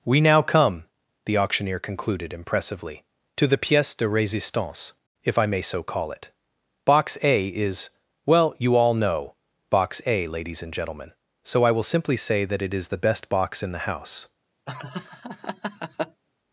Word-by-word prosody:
"We 125 Hz, +4 st, +4 dB
now 155 Hz, 0 st, +7 dB
come," 125 Hz, -, +3 dB, 0.4 s
the 105 Hz, -, 0 dB
auctioneer 100 Hz, -1 st, 0 dB
concluded 95 Hz, -2 st, -6 dB
impressively, 85 Hz, 0 st, -4 dB, 0.3 s
"to -, -, +3 dB
the 140 Hz, -1 st, +3 dB
pièce 145 Hz, 0 st, +3 dB
de 115 Hz, -, -1 dB
résistance, 110 Hz, -1 st, 0 dB, 0.3 s
if -, -, -1 dB
I 115 Hz, -, +5 dB
may 100 Hz, -3 st, -2 dB
so -, -, 0 dB
call -, -, -5 dB
it. -, -, -14 dB, 0.5 s
Box 145 Hz, +1 st, +4 dB
A 100 Hz, -10 st, +3 dB
is 100 Hz, 0 st, -1 dB, 0.3 s
well, 160 Hz, +1 st, +5 dB
you 125 Hz, 0 st, +2 dB
all 120 Hz, -1 st, +5 dB
know 100 Hz, -10 st, -2 dB, 0.3 s
Box -, -, +1 dB
A, 85 Hz, -, +1 dB
ladies 80 Hz, +1 st, -6 dB
and 80 Hz, -1 st, -12 dB
gentlemen, 80 Hz, -3 st, -8 dB, 0.3 s
so 125 Hz, -, +2 dB
I 120 Hz, -, +6 dB
will 115 Hz, -1 st, 0 dB
simply 150 Hz, +2 st, +1 dB
say 100 Hz, -2 st, +1 dB
that 100 Hz, 0 st, -4 dB
it 95 Hz, 0 st, -5 dB
is 95 Hz, -3 st, -2 dB
the -, -, -5 dB
best 110 Hz, +5 st, 0 dB
box 95 Hz, -1 st, 0 dB
in 100 Hz, -4 st, -6 dB
the 85 Hz, -, -6 dB
house. -, -, -1 dB
105 Hz, 160 wpm, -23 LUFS, 95-125 Hz, 0.5 s, now